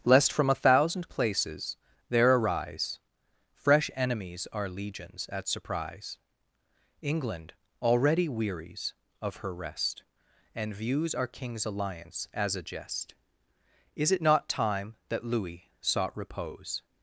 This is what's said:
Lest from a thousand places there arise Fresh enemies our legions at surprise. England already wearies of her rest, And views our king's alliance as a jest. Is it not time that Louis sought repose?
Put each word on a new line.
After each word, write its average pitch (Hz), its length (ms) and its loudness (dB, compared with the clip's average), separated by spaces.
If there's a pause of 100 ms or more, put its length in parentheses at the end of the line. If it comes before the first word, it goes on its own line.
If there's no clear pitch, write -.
Lest 131 300 6
from 135 160 2
a 135 60 4
thousand 156 540 4
places - 680 -2 (320)
there 120 260 6
arise 87 640 -2 (540)
Fresh 151 420 4
enemies 107 560 -4
our 104 160 -4
legions 92 640 -8
at 98 160 -6
surprise. 87 720 -6 (840)
England 123 520 -4 (280)
already 143 460 4
wearies 98 680 -4 (280)
of 104 160 -4
her 95 160 -6
rest, 85 500 -6 (520)
And 110 180 -4
views 131 400 0
our 127 140 -2
king's 117 380 -8
alliance 98 680 -4
as 101 220 0
a 90 80 -4
jest. - 500 -8 (800)
Is 156 160 2
it 185 120 2
not 156 280 4
time 104 460 0 (140)
that 117 160 -2
Louis 98 460 -2 (100)
sought - 360 0
repose? - 680 -6 (200)